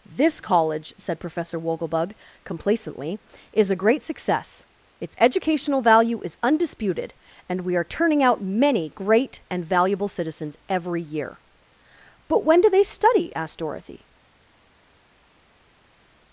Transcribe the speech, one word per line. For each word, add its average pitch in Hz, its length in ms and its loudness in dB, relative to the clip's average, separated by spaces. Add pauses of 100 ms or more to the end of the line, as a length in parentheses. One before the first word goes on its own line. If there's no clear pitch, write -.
"This 269 360 0
college," 160 560 0
said 165 220 -6
Professor 170 400 -6
Wogglebug, 165 560 -4 (280)
complacently, 185 760 -4 (340)
"is 202 160 2
a 196 60 2
great 202 260 0
success. - 640 -4 (340)
Its - 200 -10
educational 277 640 2
value 226 400 4
is - 180 -10
undisputed, 254 720 -2 (340)
and 185 140 -4
we 180 140 -2
are 175 80 2
turning 311 400 2
out 247 180 2
many 202 480 0
great 220 580 0
and 180 160 -4
valuable 185 440 0
citizens 156 500 -6 (100)
every 175 360 -4
year." 147 360 -8 (880)
"But - 160 2
when 330 180 6
do 415 80 6
they 370 120 4
study?" 415 540 2
asked 160 240 -6
Dorothy. - 480 -10 (2250)